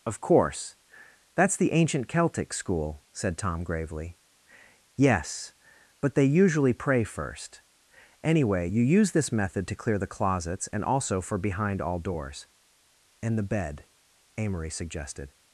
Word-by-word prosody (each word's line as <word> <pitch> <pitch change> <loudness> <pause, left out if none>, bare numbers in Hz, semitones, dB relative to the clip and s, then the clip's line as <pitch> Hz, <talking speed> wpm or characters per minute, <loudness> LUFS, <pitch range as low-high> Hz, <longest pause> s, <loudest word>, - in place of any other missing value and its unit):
"Of - - -6
course, - - +3 0.6
that's - - +5
the - - +2
ancient 155 -6 +3
Celtic 165 +3 0
school," 75 -4 -4
said 90 -4 -4
Tom 85 -1 -3
gravely. 80 0 -7 0.8
"Yes, 125 - +2 0.5
but 140 -2 0
they 145 +5 +6
usually 155 -10 +5
pray 130 -1 +2
first. 105 - -9 0.6
Anyway, 120 - +3
you 105 +7 +1
use 185 - +5
this 155 -8 +2
method 100 -4 -2
to 105 - -7
clear 110 -3 0
the 100 -1 -4
closets 95 -2 -2
and 105 - -5
also 125 -7 0
for 105 +4 -4
behind 100 +1 -2
all 90 0 -3
doors," 75 -6 -8 0.7
"And 115 0 -1
the 105 - -1
bed," 95 -9 -5 0.5
Amory 95 -7 -4
suggested. 75 -4 -9
100 Hz, 140 wpm, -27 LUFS, 85-130 Hz, 0.8 s, they